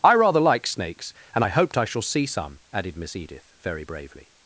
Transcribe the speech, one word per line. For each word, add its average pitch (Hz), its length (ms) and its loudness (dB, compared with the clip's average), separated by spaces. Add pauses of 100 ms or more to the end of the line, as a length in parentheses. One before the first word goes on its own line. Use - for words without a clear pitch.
"I 214 120 8
rather 208 240 6
like 151 260 4
snakes, - 480 -8 (220)
and 117 80 2
I 104 80 2
hoped 143 280 0
I 117 80 2
shall 113 160 -6
see 143 240 -2
some," 76 340 -8 (140)
added 90 240 -6
Miss 82 200 -10
Edith, 73 440 -14
very 80 220 -8
bravely. 71 460 -16 (160)